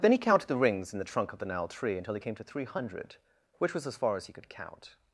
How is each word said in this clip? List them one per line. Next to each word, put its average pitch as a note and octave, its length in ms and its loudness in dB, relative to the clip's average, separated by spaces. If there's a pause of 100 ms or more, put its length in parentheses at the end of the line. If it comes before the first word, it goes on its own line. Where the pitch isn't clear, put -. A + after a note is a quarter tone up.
Then G#3+ 100 8
he B3+ 60 8
counted G#3 300 4
the C3+ 100 2
rings G#2 360 4
in G2+ 60 -4
the F#2+ 60 -2
trunk G#2+ 260 -2
of G2+ 60 -14
the G2+ 80 -6
gnarled F2+ 240 -2
tree G#2+ 260 -2
until F#2 200 -4
he G#2 40 -6
came A2 180 -6
to A2 80 -14
three C#3 200 -6
hundred, A#2 520 -8 (420)
which E3+ 160 0
was D3 120 -4
as B2+ 120 -6
far G#2+ 180 0
as F#2 100 -8
he - 60 -18
could - 160 -20
count. - 480 -16 (180)